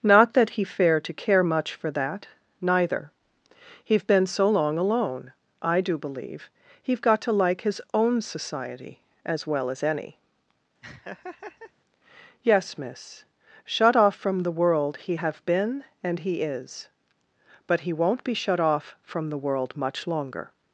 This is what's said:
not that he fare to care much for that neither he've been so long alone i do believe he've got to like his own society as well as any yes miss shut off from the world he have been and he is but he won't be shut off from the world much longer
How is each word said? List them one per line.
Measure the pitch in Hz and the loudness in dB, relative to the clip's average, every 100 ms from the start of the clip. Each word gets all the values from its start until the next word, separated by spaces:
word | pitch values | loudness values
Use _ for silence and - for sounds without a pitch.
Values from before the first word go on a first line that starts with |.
not | 214 202 233 | 8 8 8
that | 262 226 | 4 2
he | - | 0
fare | 190 - 175 160 | -4 2 4 4
to | - | -2
care | 156 - 196 | -8 2 4
much | 180 160 156 | 4 0 -2
for | - 160 | -6 -4
that | 151 135 196 - _ _ _ | -2 -4 -6 -14 _ _ _
neither | 180 180 175 - 147 _ _ _ _ _ - - | 0 2 2 -2 -6 _ _ _ _ _ -20 -20
he've | _ 214 - | _ 0 4
been | 196 | 4
so | 185 - 202 | 4 2 2
long | 208 151 156 | 4 2 0
alone | 190 233 175 131 131 _ _ _ | 0 0 -2 -6 -12 _ _ _
i | 165 175 | 0 0
do | 185 | 0
believe | 160 147 131 123 - - _ _ _ | -4 -6 -10 -10 -14 -16 _ _ _
he've | - 247 | -4 0
got | 233 220 | 2 2
to | - | 2
like | 208 180 180 | 2 2 0
his | 214 190 - | -4 -6 -4
own | 214 233 240 | 0 2 0
society | 214 160 - 143 123 127 127 131 _ _ | -4 -10 -8 -8 -8 -10 -14 -18 _ _
as | - 160 | -6 -6
well | - 143 127 | -2 -2 -2
as | 131 | -2
any | 151 156 - _ _ _ _ _ _ _ - - - - 370 - 370 _ 453 _ _ _ _ - - _ | -2 -2 -6 _ _ _ _ _ _ _ -20 -18 -16 -14 -16 -16 -20 _ -20 _ _ _ _ -20 -20 _
yes | 233 202 - - | 2 2 2 -12
miss | 127 131 - - _ _ _ - | -12 -12 -20 -20 _ _ _ -20
shut | - - 226 240 | -10 2 4 6
off | 208 - | 4 2
from | 202 190 | -4 -2
the | 180 | -4
world | 165 175 160 143 151 | 0 2 2 0 -6
he | - | -6
have | 165 160 - | -4 -4 -4
been | - 180 214 277 - _ | -2 0 0 -6 -12 _
and | 180 175 | -6 -4
he | 180 170 | -4 -4
is | 156 131 135 - - _ _ _ _ _ _ - - | -4 -6 -10 -18 -18 _ _ _ _ _ _ -20 -2
but | 170 | -2
he | 170 | -2
won't | 156 170 254 | 0 0 0
be | - | -4
shut | 226 - 175 | -4 -2 2
off | 160 147 - - | 2 0 -4 -20
from | _ 170 156 | _ -6 -6
the | 147 | -4
world | 139 135 131 151 | -2 -2 -4 -4
much | 135 - - | -6 -6 -6
longer | 160 139 85 - _ _ | -4 -4 -10 -12 _ _